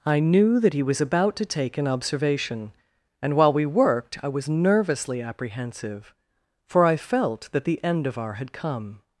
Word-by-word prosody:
I 150 -1 +3
knew 200 +10 +5
that 210 -6 +4
he 145 - -1
was 140 +1 -1
about 175 +8 +1
to 215 - -3
take 140 - -4
an 145 -1 -1
observation, 130 -5 -2 0.5
and 140 +1 -2
while 155 -1 +7
we 150 +1 +1
worked 120 - +1
I 140 - -3
was 140 +1 -5
nervously 160 - +1
apprehensive, 115 -3 -9 0.5
for 175 -1 +5
I 165 -1 +4
felt 150 - -3
that 145 -2 -2
the 165 -1 -2
end 170 -4 -1
of 130 -2 -6
our 110 -2 -6
had 130 +3 -10
come. 110 -11 -8
145 Hz, 185 wpm, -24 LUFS, 120-165 Hz, 0.5 s, while